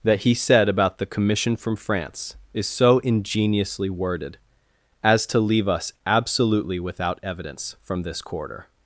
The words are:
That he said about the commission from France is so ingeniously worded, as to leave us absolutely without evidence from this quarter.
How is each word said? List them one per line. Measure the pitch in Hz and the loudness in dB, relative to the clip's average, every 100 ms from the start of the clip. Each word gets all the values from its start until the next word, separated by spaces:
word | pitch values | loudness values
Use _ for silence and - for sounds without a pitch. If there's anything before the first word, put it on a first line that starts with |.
That | 110 104 | 2 2
he | 127 | 2
said | 120 - 120 104 | 2 4 4 4
about | 98 95 - | 2 0 0
the | |
commission | 101 - 101 107 120 | -6 0 0 2 -2
from | 117 - | -2 -4
France | 107 - 98 73 - - - - | -6 -2 -4 -4 -12 -16 -16 -10
is | 101 98 | -8 -6
so | - 123 127 | 4 6 6
ingeniously | 123 110 98 107 107 104 95 - 98 | 4 0 0 0 2 0 -2 -4 -6
worded, | 90 92 87 73 - _ _ _ _ _ _ | -4 -4 -4 -8 -14 _ _ _ _ _ _
as | 110 113 - | 2 2 2
to | 120 | 0
leave | 107 110 98 | 2 2 2
us | 85 - _ - | -2 -6 _ 0
absolutely | 110 113 - 113 107 85 90 | 0 0 -2 0 0 -2 -6
without | 90 - 87 - | -6 -4 -6 -4
evidence | 98 87 78 71 - - | -8 -10 -12 -12 -14 -16
from | - 90 | -6 -6
this | 85 80 | -6 -10
quarter. | - 82 71 53 - _ | -10 -10 -10 -14 -18 _